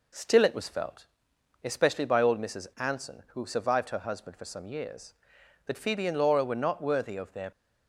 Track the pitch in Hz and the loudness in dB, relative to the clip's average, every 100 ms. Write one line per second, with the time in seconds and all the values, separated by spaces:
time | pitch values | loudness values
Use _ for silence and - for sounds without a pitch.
0 | _ - - 226 214 113 - 92 - - | _ -16 6 6 6 2 -6 -6 -8 -10
1 | - _ _ _ _ _ - - 151 - | -20 _ _ _ _ _ -10 2 2 2
2 | 131 120 120 110 107 98 90 - 131 139 | 2 4 6 2 -4 -8 -14 -6 -4 -4
3 | - - - 127 120 117 101 127 120 101 | -8 -16 -12 -10 -4 -2 2 0 0 -6
4 | 113 104 - 90 92 95 92 147 127 62 | -6 -8 -10 -14 -12 -12 -10 -10 -10 -12
5 | - _ _ _ _ _ - 135 214 208 | -18 _ _ _ _ _ -10 -4 -4 -2
6 | 185 151 147 147 127 117 147 170 147 143 | -2 2 4 4 2 0 -2 -2 -2 -2
7 | 117 98 92 101 95 _ _ _ | -2 -8 -8 -8 -10 _ _ _